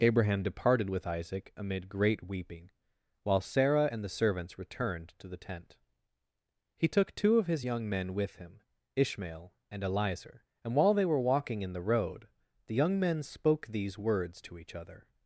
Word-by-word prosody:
Abraham 110 -4 +5
departed 115 +1 +2
with 95 -1 -3
Isaac 85 +2 -6
amid 95 -2 -5
great 105 +2 +1
weeping, 90 -2 -9 0.5
while 95 -2 +3
Sarah 140 +8 +3
and 110 -3 -6
the - - -5
servants 90 -4 -1
returned 85 0 -5
to - - -15
the 90 -1 -10
tent. 90 -2 -12 1.0
He 165 - +3
took 195 +3 +2
two 215 +2 +4
of 220 -5 +4
his 160 -7 -1
young 120 -3 -2
men 95 -2 -2
with 100 0 -2
him, 90 +4 -17 0.3
Ishmael 90 -10 -2 0.2
and 100 -1 -8
Eliezer, 95 -1 -3 0.2
and 115 +3 -4
while 195 +8 +7
they 200 -3 +3
were 150 -5 +3
walking 125 -4 +1
in 90 -1 -5
the 90 - -6
road, 115 +5 -1 0.4
the 110 - -6
young 170 +9 +3
men 170 -5 +1
spoke 155 0 0
these 100 -3 -4
words 100 -4 -2
to 85 - -13
each 85 - -16
other. 85 -1 -14
105 Hz, 175 wpm, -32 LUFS, 95-130 Hz, 1.0 s, while